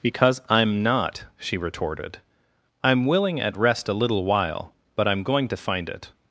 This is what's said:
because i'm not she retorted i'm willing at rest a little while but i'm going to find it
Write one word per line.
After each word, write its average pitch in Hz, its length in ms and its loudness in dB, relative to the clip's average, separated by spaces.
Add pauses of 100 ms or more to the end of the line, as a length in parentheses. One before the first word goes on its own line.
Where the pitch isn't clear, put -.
because 127 480 2
i'm 107 340 4
not 110 420 0 (120)
she - 200 -6
retorted 82 600 -6 (640)
i'm 127 220 4
willing 175 340 0
at 107 180 -4
rest 117 320 2
a 104 40 0
little 107 300 0
while 95 500 -2 (220)
but 104 120 2
i'm 98 160 0
going 135 260 -2
to - 80 -4
find 92 320 -4
it - 220 -14 (180)